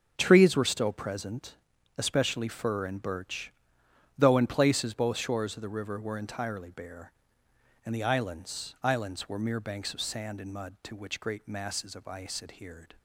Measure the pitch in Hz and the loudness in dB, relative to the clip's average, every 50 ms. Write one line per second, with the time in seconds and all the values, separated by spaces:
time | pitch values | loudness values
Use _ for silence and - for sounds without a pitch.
0 | _ _ _ - - - 185 185 190 170 - 139 123 - - - 120 104 101 - | _ _ _ -6 8 10 12 12 12 10 8 2 2 2 0 0 0 -2 -2 -4
1 | - 104 98 101 - 98 110 123 - - - _ _ _ _ _ _ _ _ - | -8 -6 -6 -6 -6 -8 -8 -8 -10 -14 -20 _ _ _ _ _ _ _ _ -4
2 | 127 - - 143 123 - - 120 113 110 - - - 117 104 101 95 92 95 98 | -4 2 2 2 2 2 0 -2 -4 -6 -6 -2 -2 -2 0 0 -2 -4 -6 -4
3 | - 104 95 90 92 - - - - - _ _ _ _ _ _ _ _ _ _ | -4 -4 -6 -6 -6 -10 -10 -10 -10 -12 _ _ _ _ _ _ _ _ _ _
4 | _ _ _ - 143 135 127 127 120 - - - 143 143 131 - - 117 107 - | _ _ _ 6 8 8 8 8 4 2 4 4 6 6 6 2 -2 -4 -2 0
5 | 120 120 113 - - - 123 113 107 101 - 113 107 101 104 107 107 104 101 104 | 0 0 0 -2 -2 -2 -2 -2 -2 -4 -6 -8 -10 -8 -6 -6 -6 -6 -8 -6
6 | 107 107 107 107 107 101 - - 120 117 107 98 87 90 90 - 87 85 85 85 | -6 -6 -6 -6 -6 -8 -6 -6 -4 -4 -6 -8 -10 -12 -12 -12 -12 -12 -12 -14
7 | 82 - _ _ _ _ _ _ _ _ _ _ _ _ _ _ _ 113 113 113 | -16 -18 _ _ _ _ _ _ _ _ _ _ _ _ _ _ _ -6 -4 -2
8 | 107 113 131 131 117 92 85 82 92 - - - - - - _ - 127 131 120 | 0 2 2 0 0 -4 -8 -10 -12 -12 -10 -10 -10 -12 -12 _ 0 0 2 2
9 | 107 95 92 - - - 101 101 110 113 117 113 107 110 101 104 98 - - - | -2 -6 -8 -10 -8 -8 -4 -2 -2 -2 -2 -4 -6 -6 -8 -6 -6 -8 -6 -6
10 | - - - 117 107 107 104 101 98 98 98 101 95 92 95 _ - - 113 101 | -6 -6 -6 -6 -8 -8 -8 -8 -10 -10 -8 -10 -10 -10 -14 _ -14 -14 -12 -12
11 | 101 95 - - - 113 107 101 _ - 104 101 101 101 - - - 98 - 92 | -8 -10 -10 -6 -4 -6 -6 -6 _ -8 -8 -6 -6 -4 -6 -6 -8 -8 -14 -14
12 | - 101 95 92 92 92 - - 90 85 - - 104 90 82 82 82 _ - - | -12 -12 -12 -12 -10 -10 -10 -10 -10 -12 -14 -12 -12 -12 -12 -14 -16 _ -20 -20